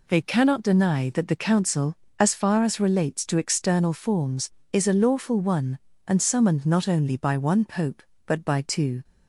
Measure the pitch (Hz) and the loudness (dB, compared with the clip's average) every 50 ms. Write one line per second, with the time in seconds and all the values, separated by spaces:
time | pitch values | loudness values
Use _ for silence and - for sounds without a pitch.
0 | _ _ 180 165 - - - 226 269 269 277 254 208 208 190 185 190 185 151 135 | _ _ 0 0 0 0 2 2 4 4 2 0 0 2 4 4 4 2 2 0
1 | 131 131 - 170 165 - 160 - - 208 220 214 190 - - 151 139 147 165 _ | -2 -2 -2 -4 -2 -2 -4 -4 0 0 2 2 2 0 -2 -2 -2 -2 -4 _
2 | - - _ - 208 208 - - - 196 208 220 226 220 - - 202 190 190 190 | -20 -20 _ 0 0 0 0 -2 0 0 2 2 0 0 0 0 0 0 2 2
3 | 165 139 - - - - 175 165 160 - - - - 196 180 180 175 170 156 - | 0 -2 -4 -8 -6 -2 -2 -2 0 -2 -4 -2 0 0 2 2 2 0 -2 -4
4 | - 226 214 175 143 131 131 131 - - - - - _ - 202 180 202 190 196 | -4 -2 -2 0 -2 -2 -4 -6 -8 -10 -12 -20 -14 _ -4 -2 0 2 2 2
5 | 214 247 269 262 - - 240 208 180 196 185 156 135 131 131 - _ - - _ | 2 2 0 -2 -2 -2 -2 -2 0 0 -2 0 -2 -4 -6 -8 _ -20 -20 _
6 | _ - 190 185 - - - 247 240 196 160 143 139 156 165 180 - 202 175 160 | _ 0 0 0 0 0 2 2 2 2 2 2 0 2 0 2 0 0 0 0
7 | 147 135 131 131 - 143 139 139 139 147 185 220 214 - - 185 165 139 - - | 0 0 -2 -2 -2 -2 -2 0 0 0 0 0 0 -2 -4 -4 -4 -4 -6 -10
8 | - _ _ _ _ - 156 160 165 - 143 139 143 - - - 151 131 123 123 | -20 _ _ _ _ -4 -4 -2 0 -2 -2 -2 -2 -4 -4 -2 -2 -2 -4 -6
9 | - _ _ _ _ | -10 _ _ _ _